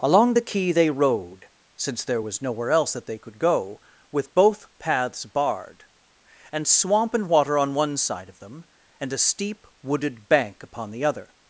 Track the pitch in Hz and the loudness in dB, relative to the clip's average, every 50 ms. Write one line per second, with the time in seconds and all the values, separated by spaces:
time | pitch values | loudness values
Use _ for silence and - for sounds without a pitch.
0 | - 139 165 202 240 247 233 233 233 - - 202 185 180 156 165 165 156 139 135 | 2 6 6 6 6 6 2 0 0 0 -4 -2 0 2 4 4 4 2 4 2
1 | 143 135 120 107 90 87 92 95 - - _ _ _ _ _ - - 143 123 - | 2 2 2 0 -2 -10 -16 -20 -20 -20 _ _ _ _ _ -8 -8 -6 -6 -8
2 | - - 123 113 107 107 101 - 135 131 113 110 117 120 151 165 147 - - 131 | -4 -4 -2 -2 -2 -4 -8 -6 -6 -6 -4 -4 -2 2 2 2 2 0 -4 -8
3 | - - 110 110 - 117 104 107 156 170 165 123 95 95 107 - _ - _ _ | -8 -8 -10 -10 -12 -18 -8 0 0 2 2 2 -2 -6 -12 -16 _ -20 _ _
4 | _ _ - 147 135 - _ 180 196 214 208 - - _ _ _ - 160 151 127 | _ _ -4 -4 -4 0 _ 6 6 6 4 2 -16 _ _ _ -2 -2 0 0
5 | 127 123 - - - 107 _ 143 143 135 110 95 95 85 82 _ - _ _ _ | 0 -2 -6 -10 -14 -4 _ 0 0 0 -2 -4 -8 -16 -20 _ -20 _ _ _
6 | _ _ _ _ _ _ - _ - - - 156 151 - - - - 185 208 214 | _ _ _ _ _ _ -20 _ -18 -8 -8 -4 0 0 0 0 2 2 2 0
7 | 233 226 - 226 208 165 170 151 143 139 147 147 139 139 139 143 151 147 143 135 | 0 0 -2 -4 0 4 4 4 4 4 0 0 0 0 0 -2 -2 -2 -2 -4
8 | - - 113 92 95 95 95 _ 101 101 123 160 170 _ _ _ _ _ _ _ | -4 -4 -6 -8 -10 -16 -20 _ -20 -18 -18 -20 -20 _ _ _ _ _ _ _
9 | 139 131 135 123 - - - - 202 208 214 _ _ - _ _ - 131 147 143 | -8 -6 -4 -2 -2 -2 -2 -2 -6 -6 -8 _ _ -20 _ _ -4 -4 -2 -2
10 | 139 147 123 110 107 _ 160 143 123 104 98 _ - - - 117 110 104 107 120 | -2 -4 -6 -8 2 _ 4 4 4 -2 -10 _ -20 -16 -12 -10 -10 -10 -8 -2
11 | 143 151 127 107 101 _ _ _ _ | -2 -2 -2 -4 -12 _ _ _ _